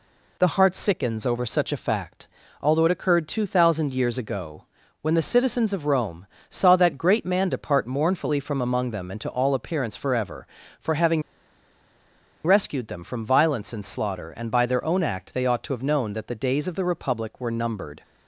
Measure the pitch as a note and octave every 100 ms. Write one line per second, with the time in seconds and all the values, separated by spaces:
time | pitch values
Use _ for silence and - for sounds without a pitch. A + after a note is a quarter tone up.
0 | _ _ _ _ F3+ - F#3+ - - F3
1 | B2 A2 B2 A#2+ B2 - C3+ C#3 - G#2
2 | F2+ _ - _ - _ D3 D#3+ E3 F3
3 | - E3+ D#3+ - G#3 F#3 E3+ D#3+ D3 B2+
4 | B2 A#2 A2+ G#2 D#2+ D#2 _ _ _ _
5 | D#3 E3 - A#3+ B3 B3 A3 F#3 D3 C3+
6 | G#2 E2+ F#2+ - _ - F#3 F3+ F3 D3
7 | E3+ G#3+ F3+ F#3 F#3+ B2+ - C#3 A#2 C3+
8 | D#3+ F#3+ C3+ D3 - C#3 B2 B2 B2+ G#2
9 | F2+ G2+ - B2 C3+ C3+ - D#3+ A#2+ -
10 | C#3+ B2 F#2+ C#2+ - - - - - D3+
11 | E3 D#3+ - _ _ _ _ _ _ _
12 | _ _ _ _ D#3+ G3+ - C#3 A2+ F2+
13 | F2 A#2+ A2 C3+ D#3+ B2+ G2+ A2 G2 -
14 | G#2+ F#2 E2 - A#2 B2 A#2+ B2 - F#3
15 | D3 F#2+ - C3 B2+ B2 - B2 C3+ D3+
16 | A2 G#2 - A#2+ B2+ C#3 D3+ E3+ F3+ F3
17 | - A2+ A2 _ A#2+ A#2 A#2 G#2 D#2 D2+
18 | _ _